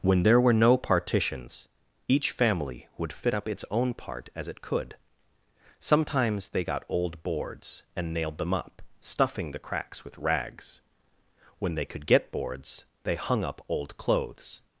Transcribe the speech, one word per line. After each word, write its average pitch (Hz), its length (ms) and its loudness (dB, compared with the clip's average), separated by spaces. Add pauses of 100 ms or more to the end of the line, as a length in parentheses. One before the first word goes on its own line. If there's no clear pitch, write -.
When 92 200 6
there 117 180 8
were 123 120 6
no 117 240 6
partitions - 880 -2 (400)
each 139 240 2
family 78 560 0 (100)
would 82 160 -4
fit 120 220 -2
up 107 120 -4
its 107 220 -6
own 123 240 0
part - 420 -10
as 80 120 -6
it - 140 -10
could; 73 340 -4 (840)
sometimes 127 720 2
they 92 140 0
got 76 260 -4
old 87 320 -2
boards - 640 -4 (120)
and 85 160 -2
nailed 80 280 -2
them 85 120 0
up, - 300 -4 (180)
stuffing - 520 0
the 67 80 -8
cracks - 440 -8
with 64 140 -14
rags; 71 640 -2 (760)
when 87 160 0
they 76 100 -2
could 76 220 -10
get - 240 4
boards 65 520 -6 (200)
they 90 120 0
hung 113 280 -2
up 71 260 -6
old 76 280 -4
clothes. - 640 -2 (200)